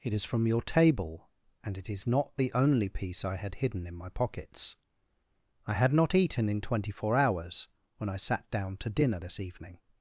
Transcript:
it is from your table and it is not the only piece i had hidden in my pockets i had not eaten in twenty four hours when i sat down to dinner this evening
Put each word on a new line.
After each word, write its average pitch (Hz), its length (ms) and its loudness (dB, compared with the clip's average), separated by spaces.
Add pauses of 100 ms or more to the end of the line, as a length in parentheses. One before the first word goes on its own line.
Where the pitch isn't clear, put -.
it 113 120 -2
is 104 120 0
from 113 220 2
your 113 160 2
table 104 680 2 (320)
and 98 140 -4
it 95 140 -10
is 101 160 -4
not 131 320 0
the 131 160 0
only 127 340 4
piece - 360 -4
i 95 120 -2
had 98 200 -6
hidden 95 300 -4
in 85 80 -10
my 87 140 -12
pockets - 680 -6 (920)
i 107 60 -2
had 127 200 4
not 160 220 4
eaten 170 340 2
in 104 120 0
twenty 104 320 -2
four 110 240 0
hours 90 500 0 (300)
when 107 120 -4
i 98 80 -4
sat - 320 -2
down 95 300 -4
to - 100 -6
dinner 110 300 0
this 87 240 -6
evening 87 380 -12 (220)